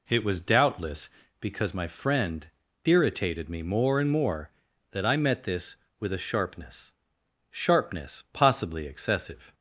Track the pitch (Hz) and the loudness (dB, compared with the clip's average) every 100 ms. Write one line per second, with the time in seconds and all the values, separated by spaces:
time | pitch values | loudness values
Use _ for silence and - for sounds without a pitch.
0 | _ 117 104 92 - 113 139 - 80 73 | _ 0 2 -2 4 6 6 0 -8 -8
1 | - _ _ _ 107 98 101 92 82 - | -12 _ _ _ -8 -2 -2 -2 -6 -4
2 | 135 143 92 80 - _ _ _ - 175 | 0 0 0 -4 -10 _ _ _ 2 4
3 | 135 - 92 82 78 85 82 104 131 139 | 4 0 -2 -2 -6 -6 -2 0 2 2
4 | 147 151 131 80 78 _ _ _ _ 98 | 2 2 0 -2 -8 _ _ _ _ -2
5 | 101 143 147 123 - 90 - - _ _ | 0 2 2 0 -2 -4 -6 -16 _ _
6 | 101 92 - 110 92 - 73 - - _ | -4 -4 -2 -2 -2 -6 -16 -16 -18 _
7 | _ _ _ _ _ - - 170 - 87 | _ _ _ _ _ -4 2 2 2 -8
8 | 71 - _ - 139 127 92 80 73 71 | -10 -16 _ 4 4 4 -4 -6 -8 -6
9 | - 95 - - - _ | -2 -2 -2 -14 -20 _